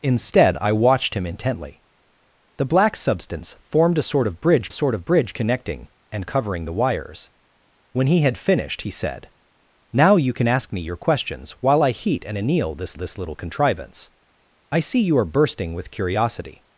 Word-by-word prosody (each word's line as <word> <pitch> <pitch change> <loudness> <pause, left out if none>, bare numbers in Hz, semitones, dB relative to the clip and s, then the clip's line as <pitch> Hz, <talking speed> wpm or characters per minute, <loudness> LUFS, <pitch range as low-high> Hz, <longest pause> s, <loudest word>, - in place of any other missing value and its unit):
Instead 125 -4 +5
I 105 - 0
watched 125 +5 +3
him 95 -5 -4
intently. 110 +9 -7 0.7
The 140 - -1
black 190 +9 +3
substance 85 -3 -1
formed 165 +1 +2
a - - +1
sort 135 -6 +2
of 85 -5 -8
bridge 145 - +2
sort 130 +2 0
of 90 -5 -9
bridge 145 - +1
connecting 125 +3 -4 0.2
and 105 -3 -7
covering 100 -11 -3
the 80 - -8
wires. 120 +7 -3 0.6
When 130 +1 0
he 170 +3 +4
had 135 -4 +1
finished - - -1
he - - -7
said: - - -2 0.6
"Now 155 - +6
you 135 -8 +2
can 120 -1 -1
ask 125 0 +1
me 95 - -5
your 85 +1 -7
questions, - - -2
while 145 +4 +4
I 135 - +4
heat 115 - -3
and 105 0 -7
anneal 115 - -1
this - - -3
this - - -5
little - - -8
contrivance. - - -3 0.6
I 165 - +1
see 245 +10 +4
you 175 -9 +2
are - - +4
bursting 140 - 0
with 90 0 -10
curiosity." 110 +5 -3
125 Hz, 180 wpm, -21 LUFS, 100-145 Hz, 0.7 s, Now